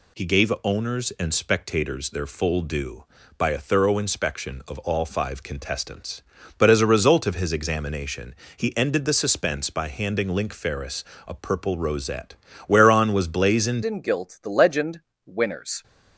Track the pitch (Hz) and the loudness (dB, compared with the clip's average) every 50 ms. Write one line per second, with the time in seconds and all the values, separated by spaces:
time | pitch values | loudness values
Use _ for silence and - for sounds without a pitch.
0 | _ _ _ - 95 87 95 95 107 104 - - - 101 101 107 113 117 123 123 | _ _ _ -8 -2 2 4 2 4 2 0 -2 0 -2 0 0 -2 -2 -4 -4
1 | 120 - - - 90 80 - - - - 101 85 - - - 80 73 - 65 67 | -6 -8 -6 -4 -4 -2 -2 -4 -2 -2 -2 -2 -2 -4 -4 -4 -2 -2 -6 -8
2 | 67 - - 73 71 71 - - 98 87 85 90 85 73 80 73 69 62 58 - | -8 -8 -6 -6 -8 -8 -4 -2 0 0 0 -2 -2 -4 -4 -6 -6 -6 -12 -16
3 | - _ _ - - _ _ _ 82 80 73 69 - - 104 98 98 101 101 104 | -20 _ _ -20 -20 _ _ _ -2 -2 -2 -4 -2 0 2 2 4 2 2 0
4 | 104 101 - - - 78 - - - - 67 65 - - 73 69 - 87 82 80 | -2 -4 -4 -4 -4 -6 -6 -8 -12 -10 -12 -12 -12 -12 -12 -8 -6 -4 -2 -2
5 | 82 - - - 71 65 69 67 - - 73 69 - - 71 - - - - - | -2 -2 -2 -4 -4 -4 -6 -10 -10 -10 -10 -10 -8 -8 -8 -8 -8 -10 -12 -14
6 | - - - - _ _ _ - - - - _ 107 110 110 107 110 110 110 107 | -12 -14 -14 -14 _ _ _ -20 -20 -20 0 _ 6 6 6 6 6 4 4 4
7 | 98 135 165 165 - 101 87 82 92 80 80 76 76 82 80 78 73 71 76 73 | 6 4 4 4 2 -2 -2 -2 -4 -4 -4 -4 -4 -4 -4 -4 -6 -6 -6 -8
8 | 71 69 - - 60 60 - _ - - - - - 123 - 117 123 143 135 156 | -8 -8 -10 -10 -12 -16 -18 _ -20 -20 -8 -4 -4 -2 0 0 -2 0 0 0
9 | 135 147 147 - - 139 - - - 82 73 71 - - - 80 80 80 73 - | 0 0 -2 0 0 -2 -2 -2 -2 -4 -4 -4 -6 -6 -6 -6 -6 -6 -6 -4
10 | 107 101 107 107 101 95 90 98 104 104 - - - 82 73 69 67 64 - - | -4 -2 0 -2 -2 -2 -2 -2 -2 -4 -8 -6 -6 -4 -4 -4 -6 -8 -10 -12
11 | - - - - - - - - - - 95 80 - 98 92 82 82 78 76 71 | -12 -14 -20 -20 -14 -14 -14 -14 -4 -4 -4 -2 -2 -4 -2 -2 -2 -4 -4 -4
12 | 71 - 69 65 - _ - _ _ - - - - - 101 107 107 113 110 110 | -6 -8 -8 -10 -12 _ -20 _ _ -20 -20 -20 0 4 8 10 10 10 10 8
13 | 110 107 101 98 90 80 80 90 95 101 107 117 101 120 123 120 110 226 220 185 | 4 4 2 0 0 0 0 2 4 4 4 2 0 0 -2 -2 -4 -4 -6 -4
14 | - 113 104 87 92 _ - _ _ 107 101 117 156 180 139 147 151 160 165 165 | -2 -2 -2 -2 -2 _ -14 _ _ -2 4 6 6 6 6 0 -2 -2 -6 -10
15 | _ _ _ _ _ - 92 104 117 107 85 65 - - - - _ _ _ _ | _ _ _ _ _ -12 -2 -2 -2 -2 -2 -10 -10 -12 -12 -12 _ _ _ _
16 | _ _ _ | _ _ _